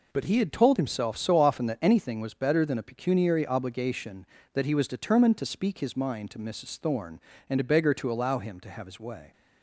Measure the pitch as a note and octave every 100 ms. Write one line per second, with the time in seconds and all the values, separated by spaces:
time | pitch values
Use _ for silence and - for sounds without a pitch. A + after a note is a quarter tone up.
0 | _ C#3 B2+ A3+ F#3+ - B3 C4 C3+ -
1 | A#2 - - F3 D3 - A#2+ A2+ F3 A3+
2 | - A2 A2 - C3+ E3 D#3 A#2+ - -
3 | - F#3 F3 E3 D3 B2+ B2+ B2 B2+ A#2+
4 | A2 G2 F#2+ - _ C#3 C#3 D3 C3+ -
5 | - A3+ A#3+ G#3+ C3 - G3 - C3 -
6 | C3+ A2+ G#2 - G#2+ G#2+ - - D#3+ B2+
7 | E2+ D#2+ _ - _ C3+ B2+ D#3 D#3 C#3
8 | B2+ A#2 B2+ C3 G2+ F2+ - G2 F#2+ -
9 | A2+ G2+ D2 _ _ _